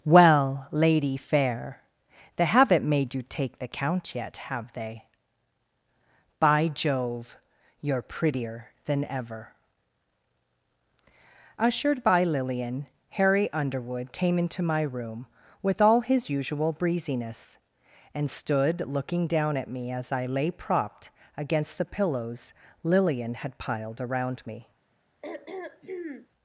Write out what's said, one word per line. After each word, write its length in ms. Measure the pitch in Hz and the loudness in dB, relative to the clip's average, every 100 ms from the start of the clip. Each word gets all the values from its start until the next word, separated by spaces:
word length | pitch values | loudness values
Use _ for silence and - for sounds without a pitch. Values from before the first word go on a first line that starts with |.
"Well, 600 | 151 175 170 151 135 135 135 | 8 10 10 8 2 -4 -4
lady 440 | 151 160 160 139 | 2 4 4 2
fair, 680 | 135 - 147 131 117 135 - _ _ _ - - | -4 0 2 2 -2 -8 -14 _ _ _ -20 -14
they 100 | - | -2
haven't 380 | 160 220 262 165 | 2 4 6 4
made 300 | 139 147 131 | 4 0 0
you 80 | 139 | -4
take 380 | 123 - 135 _ | -8 -6 -6 _
the 80 | 123 | -10
count 480 | - 139 180 - | -4 -2 -2 -4
yet, 200 | 123 110 - | -8 -8 -12
have 360 | - 127 117 | -8 -8 -8
they? 300 | 123 110 113 _ _ _ _ _ _ _ _ _ _ _ _ _ _ | -10 -10 -12 _ _ _ _ _ _ _ _ _ _ _ _ _ _
By 300 | 151 151 165 | 4 4 2
Jove, 680 | 143 151 131 123 120 117 - _ _ _ _ | 0 -2 0 -2 -6 -10 -20 _ _ _ _
you're 200 | 143 131 | -4 -4
prettier 680 | - - 160 131 113 113 113 _ | -4 -2 0 0 -6 -8 -14 _
than 200 | - 143 | -2 -2
ever." 440 | 143 131 117 110 - _ _ _ _ _ _ _ _ _ _ _ _ _ _ _ _ _ _ - - - | -2 -6 -6 -12 -14 _ _ _ _ _ _ _ _ _ _ _ _ _ _ _ _ _ _ -20 -20 -2
Ushered 440 | 233 - 285 262 | 0 2 0 2
by 220 | 226 180 | 4 4
Lillian, 640 | 180 147 127 123 120 127 147 _ _ | 4 0 0 -2 -4 -6 -8 _ _
Harry 420 | - 190 196 208 | 0 4 4 0
Underwood 600 | 156 143 131 120 123 127 | 0 -2 -2 -4 -6 -6
came 260 | - 180 175 | -2 0 2
into 220 | 170 - | 0 -2
my 220 | 170 156 | 0 0
room 420 | 151 123 117 113 127 _ _ _ | -2 -4 -8 -10 -12 _ _ _
with 200 | 196 185 | -2 4
all 180 | 214 233 | 6 6
his 300 | 233 262 - | 4 0 2
usual 420 | 139 135 147 156 | -2 -2 0 -2
breeziness, 840 | 156 175 175 156 127 113 113 - - _ _ _ - _ | 0 0 0 -2 -4 -4 -10 -16 -20 _ _ _ -20 _
and 160 | 147 147 | -4 -4
stood 580 | - - 143 139 170 160 | -4 0 2 2 0 -4
looking 400 | 143 - 175 170 | -4 -2 -2 2
down 300 | 160 151 143 | 2 2 -2
at 120 | 113 | -4
me 220 | 127 123 | -6 -6
as 220 | 127 123 | -6 -4
I 120 | 131 127 | -4 -2
lay 240 | 135 156 | -2 -2
propped 600 | - - 170 104 - - _ - - | -4 0 0 0 -8 -20 _ -18 -10
against 420 | 147 156 151 - | -2 -2 -2 -6
the 80 | 170 | -6
pillows 680 | - 196 131 117 117 - _ - _ | -2 -2 0 -4 -10 -14 _ -20 _
Lillian 500 | 165 190 185 127 117 | 2 2 2 0 -4
had 240 | 120 135 - | -6 -8 -8
piled 420 | - 110 110 113 | -6 -6 -6 -8
around 460 | 123 127 127 127 - | -4 -2 -2 -6 -10
me. 240 | 110 - _ _ _ _ _ - 311 - 381 339 - - 359 330 247 233 _ | -14 -16 _ _ _ _ _ -14 -14 -12 -12 -12 -16 -12 -10 -10 -12 -18 _